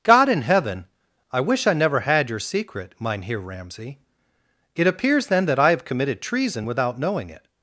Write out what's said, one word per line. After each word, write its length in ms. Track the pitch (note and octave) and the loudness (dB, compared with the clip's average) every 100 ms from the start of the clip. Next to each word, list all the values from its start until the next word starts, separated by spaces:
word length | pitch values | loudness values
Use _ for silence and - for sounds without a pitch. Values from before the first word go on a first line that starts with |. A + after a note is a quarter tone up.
"God 260 | - A#3+ C#4 | 6 6 6
in 120 | F#3 | 2
heaven! 440 | A2+ F#3+ A#2+ F#2 F2+ _ _ _ _ | 2 2 2 -8 -12 _ _ _ _
I 100 | B2+ | -2
wish 260 | D3+ B3+ G#3+ | 0 0 0
I 60 | |
never 280 | D#3+ D#3 C#3 | 2 2 2
had 280 | A#2 D3+ B2 | 2 0 0
your 100 | A2 | -6
secret, 560 | - G3 G#3+ G2+ F2+ _ | -4 -6 -6 -12 -12 _
Mynheer 400 | A2+ G#2 F#2 A2+ | -6 -6 -6 -6
Ramsay. 600 | F#2 F#2+ F#2 - A#2 C#3+ _ _ _ _ _ _ _ | -6 -12 -14 -14 -16 -16 _ _ _ _ _ _ _
It 120 | - F3 | 0 0
appears 400 | F3+ C4 D4 - | 2 0 0 2
then 180 | F#3 | 0
that 140 | F3+ C3+ | 2 4
I 100 | D3+ | 4
have 160 | E3 | 4
committed 360 | - B2+ C#3 G#2+ | -2 -2 -2 -4
treason 460 | - B3 C4 A#2+ | -4 -2 -2 -4
without 340 | G#2+ A#2+ B2 B2+ | -4 -2 -2 -2
knowing 300 | D#3+ G3 F2+ | -4 -4 -8
it." 200 | D#2 _ _ | -16 _ _